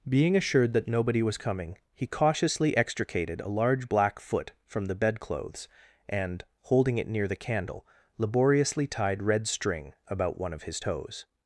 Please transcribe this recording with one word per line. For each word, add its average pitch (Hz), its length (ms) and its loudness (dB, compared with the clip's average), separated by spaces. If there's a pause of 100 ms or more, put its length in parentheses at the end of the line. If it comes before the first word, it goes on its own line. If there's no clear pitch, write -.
Being 147 280 4
assured 127 380 4
that - 140 2
nobody 117 360 2
was 110 140 0
coming, 92 400 -6 (160)
he - 140 -6
cautiously 156 720 2
extricated 85 640 -2
a - 60 -8
large 120 420 0
black 101 320 2
foot - 320 -4 (140)
from 101 200 -6
the 95 100 -4
bedclothes, 110 720 -4 (400)
and, 92 360 -4 (200)
holding 127 340 2
it - 100 -2
near 107 200 -2
the 95 80 -2
candle, - 500 -6 (320)
laboriously 139 680 2
tied 98 360 -2
red 107 260 2
string 80 460 -4 (140)
about 92 300 -2
one 87 140 -6
of 76 120 -10
his - 160 -8
toes. - 500 -8 (180)